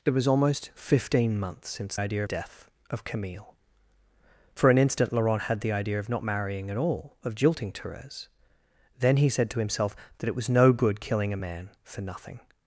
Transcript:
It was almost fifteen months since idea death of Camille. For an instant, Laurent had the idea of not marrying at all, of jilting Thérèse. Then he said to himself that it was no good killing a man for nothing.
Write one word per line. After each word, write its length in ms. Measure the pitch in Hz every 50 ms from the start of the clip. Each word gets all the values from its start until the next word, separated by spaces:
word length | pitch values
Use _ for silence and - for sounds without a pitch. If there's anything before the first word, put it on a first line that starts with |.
| _
It 80 | 147
was 160 | 127 131 120
almost 440 | 139 135 139 143 143 143 - - - _
fifteen 640 | - - - 151 127 - - - 127 117 113 107 101
months 300 | 98 92 78 - - -
since 260 | - - 101 98 - -
idea 260 | 101 104 107 101 104
death 460 | 101 95 85 - - - - - _ _ _ _ _
of 140 | - 113 -
Camille. 500 | - - 110 98 92 90 107 - - _ _ _ _ _ _ _ _ _ _ _ _ _ _ _ _ _ _ _ _ _
For 160 | - - 135
an 80 | 127
instant, 340 | 131 139 135 - - 127 -
Laurent 320 | 117 120 113 110 110 107 -
had 160 | - 117 104
the 140 | - 110 104
idea 260 | 101 101 104 104 104
of 80 | 101
not 160 | 110 123 110 -
marrying 460 | 110 104 101 101 98 98 98 98 98
at 80 | 101
all, 400 | 113 147 175 135 85 - 143 _ _ -
of 100 | 123 107
jilting 380 | - 131 156 165 - 110 98 -
Thérèse. 540 | - - - - - - 135 - - - _ _ _ _ _ _ _ _ _ _ _ _ _ _
Then 200 | - 123 127 135
he 100 | 139 147
said 220 | 139 - - 120 107
to 100 | - 120
himself 340 | 110 104 - - 107 101 - - - - - _
that 80 | - 113
it 60 | 95
was 120 | 123 117
no 240 | - 123 123 127 131
good 300 | 123 117 123 110 101 -
killing 320 | - - 113 107 104 101 101
a 40 |
man 360 | 95 95 90 85 85 95 101 - _
for 200 | _ - - -
nothing. 380 | 98 95 90 - - - 95 - _ _ _ _ _